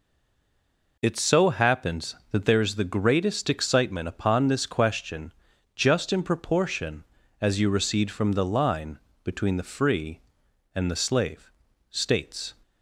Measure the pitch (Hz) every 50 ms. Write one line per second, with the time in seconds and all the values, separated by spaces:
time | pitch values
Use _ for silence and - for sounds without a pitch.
0 | _ _ _ _ _ _ _ _ _ _ _ _ _ _ _ _ _ _ _ _
1 | - 117 113 - - - - 156 185 185 123 - 117 120 127 - - 92 82 82
2 | - - - - _ _ - 107 98 - 113 110 107 95 98 107 98 90 - 101
3 | 95 113 135 165 180 208 196 - - - 135 - - - - 127 127 92 92 85
4 | 82 82 - - - 110 110 123 139 135 135 127 - - - - 113 110 98 -
5 | - - - 78 78 85 _ _ _ _ _ _ _ _ _ - - 131 151 175
6 | - - 196 185 180 - 175 160 - - 160 175 190 - - - 90 80 78 78
7 | - _ _ _ _ _ _ _ 107 104 98 101 104 101 98 98 - - - 107
8 | 107 101 - - 110 104 98 98 95 92 101 127 151 131 90 78 78 78 76 -
9 | _ _ _ _ _ - 92 - 104 98 92 90 87 - - - 135 143 117 85
10 | 78 80 82 _ _ _ _ _ _ _ _ _ _ _ _ 95 92 90 85 -
11 | - - 127 127 104 82 80 - - _ _ _ _ _ _ _ _ _ - -
12 | - - 135 90 71 - - - - - - _ _ _ _ _